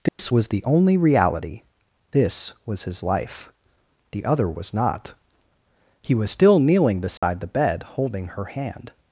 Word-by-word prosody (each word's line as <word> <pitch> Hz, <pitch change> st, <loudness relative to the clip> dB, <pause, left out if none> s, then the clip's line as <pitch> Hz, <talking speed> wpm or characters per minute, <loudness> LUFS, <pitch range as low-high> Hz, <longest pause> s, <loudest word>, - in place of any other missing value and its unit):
This -, -, +3 dB
was 115 Hz, -2 st, +2 dB
the 100 Hz, -2 st, -4 dB
only 180 Hz, +7 st, +4 dB
reality, 90 Hz, -, +1 dB, 0.5 s
this -, -, +1 dB
was 100 Hz, -4 st, -4 dB
his 90 Hz, 0 st, -7 dB
life -, -, -5 dB, 0.7 s
the 100 Hz, -, -8 dB
other 130 Hz, -, 0 dB
was 80 Hz, -, -6 dB
not. -, -, -3 dB, 0.9 s
He 135 Hz, -, -1 dB
was 110 Hz, -4 st, 0 dB
still 195 Hz, -, +6 dB
kneeling 150 Hz, -, +3 dB
beside 90 Hz, -1 st, -1 dB
the 85 Hz, -, -10 dB
bed -, -, -1 dB
holding 110 Hz, -9 st, -6 dB
her 100 Hz, +3 st, -10 dB
hand. 135 Hz, +6 st, -10 dB
110 Hz, 150 wpm, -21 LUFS, 90-145 Hz, 0.9 s, still